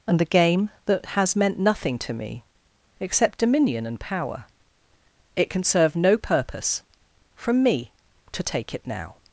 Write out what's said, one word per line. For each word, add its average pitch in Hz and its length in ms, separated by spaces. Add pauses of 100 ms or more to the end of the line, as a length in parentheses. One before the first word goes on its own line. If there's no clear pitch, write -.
And 175 120
the 165 60
game 175 440 (180)
that 196 200
has 190 280
meant 202 240
nothing 185 400
to - 140
me 113 300 (560)
except - 400
dominion 233 460
and 113 140
power, 127 460 (920)
it - 140
can 185 140
serve 160 320
no 185 220
purpose - 640 (540)
from 247 280
me 143 280 (400)
to - 120
take - 300
it - 120
now. 92 300 (180)